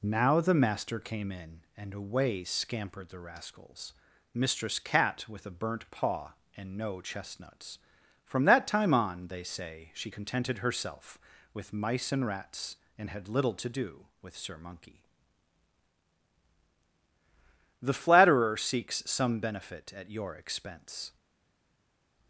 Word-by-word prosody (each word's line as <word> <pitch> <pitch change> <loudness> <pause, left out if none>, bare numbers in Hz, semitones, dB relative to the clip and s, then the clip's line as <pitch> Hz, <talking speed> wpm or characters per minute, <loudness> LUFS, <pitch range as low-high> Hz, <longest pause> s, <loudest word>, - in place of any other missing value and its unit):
Now 120 +9 +4
the 180 +2 +4
master 115 -4 +2
came 105 -2 -6
in, 80 -3 -13 0.2
and 100 -2 -11
away 100 0 -1
scampered 95 0 -4
the 90 - -14
rascals, 85 -1 -13 0.4
Mistress 130 +2 0
Cat - - +2
with 105 -2 -14
a 100 - -9
burnt 110 +5 -6
paw - - -3 0.2
and 95 -1 -11
no 105 -4 -5
chestnuts. - - -11 0.5
From 130 +1 +1
that 260 - +9
time 210 -6 +3
on, 95 -8 +1
they 90 0 -9
say, 80 -3 -9
she - - -7
contented 125 +4 -4
herself 125 -1 -4 0.3
with - - -11
mice 115 +6 -2
and 135 -2 +1
rats 100 -4 -6 0.2
and 105 -1 -9
had 100 -2 -10
little 125 0 +1
to 125 +8 -5
do 125 +1 -7 0.2
with - - -16
Sir - - -8
Monkey. 85 +1 -18 2.8
The 135 +3 0
flatterer 150 - +8
seeks 125 +1 -1
some 120 -4 +1
benefit 105 -6 -7
at - - -13
your 105 -3 -7
expense. - - -8
110 Hz, 130 wpm, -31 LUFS, 95-125 Hz, 2.8 s, that